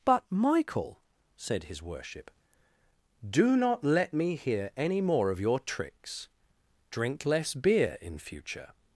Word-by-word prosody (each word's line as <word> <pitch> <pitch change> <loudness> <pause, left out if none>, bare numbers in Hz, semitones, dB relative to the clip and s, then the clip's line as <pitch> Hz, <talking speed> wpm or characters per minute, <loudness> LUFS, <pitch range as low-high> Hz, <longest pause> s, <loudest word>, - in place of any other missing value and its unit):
"But, 255 -2 +5
Michael," 285 - +1 0.4
said - - -5
his 75 - -12
worship, 85 0 -12 1.0
"do 245 - +5
not 245 -6 +2
let 155 +3 +2
me 170 +3 0
hear 105 -9 -3
any 165 +8 0
more 175 - +2
of 95 -1 -3
your 115 +6 +1
tricks; 130 - -8 0.6
drink 120 +5 -3
less 155 +2 +1
beer 195 +11 +3
in 85 -2 -12
future." - - -11
155 Hz, 135 wpm, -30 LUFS, -, 1.0 s, But